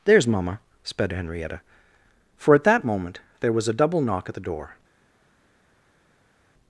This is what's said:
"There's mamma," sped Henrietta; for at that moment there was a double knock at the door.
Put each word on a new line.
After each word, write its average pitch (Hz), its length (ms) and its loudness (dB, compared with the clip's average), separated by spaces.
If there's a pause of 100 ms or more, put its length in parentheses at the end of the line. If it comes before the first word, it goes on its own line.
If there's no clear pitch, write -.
"There's 202 220 6
mamma," 95 320 -2 (240)
sped - 280 -4
Henrietta; 85 500 -8 (760)
for 147 180 6
at 143 100 4
that 220 200 2
moment 92 360 -4 (200)
there 117 120 -2
was 113 160 -2
a 117 40 -2
double 156 280 0
knock 101 280 -4
at - 80 -12
the 107 60 -12
door. 82 380 -10 (1900)